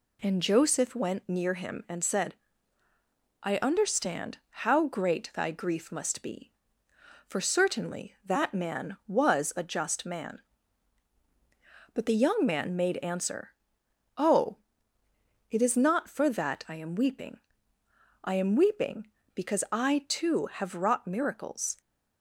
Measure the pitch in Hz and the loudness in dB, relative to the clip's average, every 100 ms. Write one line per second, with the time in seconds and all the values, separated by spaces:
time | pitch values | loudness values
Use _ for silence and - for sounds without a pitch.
0 | _ _ 202 190 170 208 302 - 254 240 | _ _ 0 0 4 4 6 2 0 0
1 | 185 190 - 180 180 180 180 - - 175 | -2 -2 -2 -2 0 -2 -6 -10 -10 -6
2 | 165 208 175 - _ _ _ _ _ _ | -2 0 -2 -6 _ _ _ _ _ _
3 | _ _ _ _ 196 202 262 359 415 - | _ _ _ _ -2 0 2 2 2 0
4 | 185 170 - - _ - 220 285 302 - | -4 -6 -8 -12 _ -4 2 4 2 0
5 | 185 160 - - 165 165 180 165 - 160 | 0 0 -2 -4 -4 -2 -2 -4 -4 -8
6 | 147 - - - - _ _ _ _ _ | -6 -6 -8 -12 -16 _ _ _ _ _
7 | - - _ 196 - 359 381 240 170 147 | -20 -20 _ -4 0 2 2 0 -6 -8
8 | - _ - 190 - 190 170 147 165 196 | -12 _ -2 0 0 -2 -4 -4 -8 -12
9 | - 196 285 147 156 - 170 175 151 - | -2 2 4 2 0 -6 -6 -4 -4 -6
10 | 175 175 - - _ _ _ _ _ _ | -6 -10 -10 -14 _ _ _ _ _ _
11 | _ _ _ _ _ _ _ - - - | _ _ _ _ _ _ _ -20 -6 -4
12 | 220 220 277 453 262 151 - 180 180 175 | 2 4 4 4 2 2 -2 0 0 0
13 | 175 175 - - - _ _ _ _ _ | -4 -4 -4 -8 -12 _ _ _ _ _
14 | _ - 311 254 - - _ _ _ _ | _ 0 4 6 4 -8 _ _ _ _
15 | _ _ _ _ _ 220 247 240 285 330 | _ _ _ _ _ 0 2 4 4 2
16 | - - 294 214 147 139 - 160 160 175 | -2 0 0 2 -4 -4 -8 -10 -6 0
17 | 269 269 - - _ _ _ _ _ _ | 0 -2 -14 -14 _ _ _ _ _ _
18 | _ _ - 190 190 220 403 427 - 214 | _ _ -2 0 2 6 4 4 -4 -4
19 | - _ _ - 185 196 - 220 262 285 | -14 _ _ -10 -4 -4 -2 0 2 0
20 | 285 - 330 247 - - 190 180 196 262 | 0 -2 0 0 -2 -6 -6 0 0 0
21 | - 190 277 - - - - - _ _ | -2 -2 -2 -4 -12 -6 -6 -6 _ _
22 | _ _ | _ _